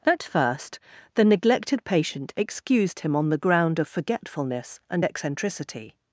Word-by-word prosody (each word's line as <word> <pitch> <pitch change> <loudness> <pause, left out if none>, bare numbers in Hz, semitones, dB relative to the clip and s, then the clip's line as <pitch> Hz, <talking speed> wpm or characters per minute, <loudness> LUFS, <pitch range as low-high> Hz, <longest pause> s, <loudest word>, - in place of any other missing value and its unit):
At 335 +2 +3
first - - -1 0.4
the 225 - +6
neglected 230 +5 +4
patient 155 -6 -1
excused 210 -1 0
him 155 -2 -1
on 150 +1 +1
the 155 - +2
ground 170 0 +3
of 160 -2 0
forgetfulness 145 - -5
and 175 0 +1
eccentricity. 145 - -5
170 Hz, 135 wpm, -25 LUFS, 150-210 Hz, 0.4 s, the